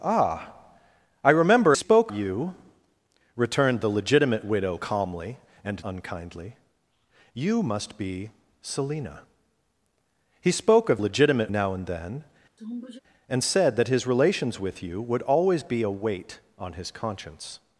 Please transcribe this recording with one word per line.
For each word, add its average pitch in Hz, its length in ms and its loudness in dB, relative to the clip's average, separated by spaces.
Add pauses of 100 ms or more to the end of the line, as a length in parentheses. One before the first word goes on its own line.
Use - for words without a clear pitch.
'Ah! 131 500 0 (720)
I 139 60 8
remember 170 460 6
spoke 220 400 4
you,' 104 420 -4 (800)
returned 120 440 2
the 110 80 0
legitimate 110 560 2
widow 98 320 0
calmly 92 640 -6 (260)
and 101 220 -8
unkindly. 90 720 -12 (760)
'You 214 300 -2
must 104 340 -4
be 98 360 -8 (280)
Selina; 139 640 -8 (1160)
he 180 100 2
spoke 220 400 4
of 107 120 2
legitimate 110 560 2
now 101 240 0
and 92 140 -8
then, 92 380 -8 (1040)
and 127 160 -2
said 156 320 2
that 117 100 2
his 123 200 0
relations 127 520 0
with 95 240 -8
you 90 180 -8
would 120 220 -2
always 165 400 2
be 117 200 -2
a 104 80 0
weight 98 500 -6 (180)
on 92 140 -10
his 90 180 -12
conscience. - 680 -10 (200)